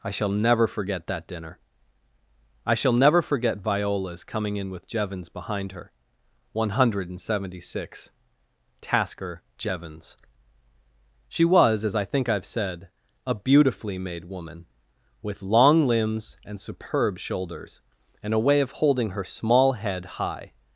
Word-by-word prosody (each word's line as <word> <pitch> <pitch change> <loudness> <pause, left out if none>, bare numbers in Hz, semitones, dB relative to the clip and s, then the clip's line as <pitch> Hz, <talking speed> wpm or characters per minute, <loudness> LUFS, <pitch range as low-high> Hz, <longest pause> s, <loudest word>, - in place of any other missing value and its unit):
I 100 - -4
shall 100 +1 -1
never 115 +3 +4
forget 100 -6 -4
that 85 -3 -5
dinner. 80 -3 -11 1.1
I 120 - +3
shall 120 +2 +2
never 145 +8 +6
forget 120 -9 -1
Viola's 100 -3 -2
coming 105 -2 -4
in 100 -1 -5
with 90 - -11
Jevons 100 -6 -4
behind 100 -2 -6
her. 90 -2 -13 0.6
One 110 -1 -1
hundred 100 -7 +1
seventy 95 -3 -4
six - - -12 0.7
Tasker - - -2 0.2
Jevons 80 -4 -7 1.1
She 165 - +2
was, 115 - +5
as 105 - -1
I 105 - +2
think 130 +5 -1
I've 105 -5 0
said, 95 -5 -4 0.4
a - - 0
beautifully 125 -4 +3
made 85 -2 -7
woman, 85 -2 -11 0.6
with 100 -1 -7
long 135 +10 +6
limbs 110 -2 0
and 105 -1 -10
superb' - - -2
shoulders, 90 -2 -7 0.4
and 105 +1 -2
a 110 - +3
way 140 +5 +4
of 135 -3 0
holding 130 -9 +1
her 100 +1 -4
small 125 +7 +3
head 100 -6 -4
high. - - -5
105 Hz, 140 wpm, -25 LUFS, 95-115 Hz, 1.1 s, never